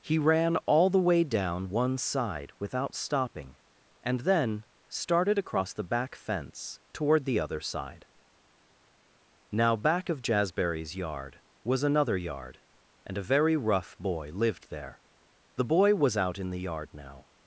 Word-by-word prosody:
He 155 - 0
ran 160 +2 +4
all 165 +5 +6
the 185 -1 +3
way 170 -1 +6
down 95 - -2
one 125 +6 +1
side 115 - -2
without 130 +7 -3
stopping, 125 - -3 0.4
and 125 0 -1
then 125 - +1 0.2
started 180 +5 +2
across 100 - -1
the 105 - -5
back 120 +7 -2
fence - - -7
toward 155 -1 +2
the 125 -6 +1
other 75 -1 -4
side. 70 -2 -7 1.5
Now 115 +1 +4
back 160 - +1
of 155 -7 -2
Jazbury's 90 -7 0
yard 75 -8 -7 0.2
was 130 +4 0
another 145 -6 +3
yard, 90 -2 -8 0.5
and 95 - -8
a 100 0 -5
very 155 +4 +5
rough 105 - 0
boy 80 -7 -4
lived 110 +1 -1
there. - - -10 0.5
The 130 - 0
boy 190 - +5
was 140 - +2
out 95 -2 0
in 95 -1 -5
the 90 0 -5
yard 80 -4 -6
now. 70 -2 -16
115 Hz, 150 wpm, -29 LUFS, 90-150 Hz, 1.5 s, all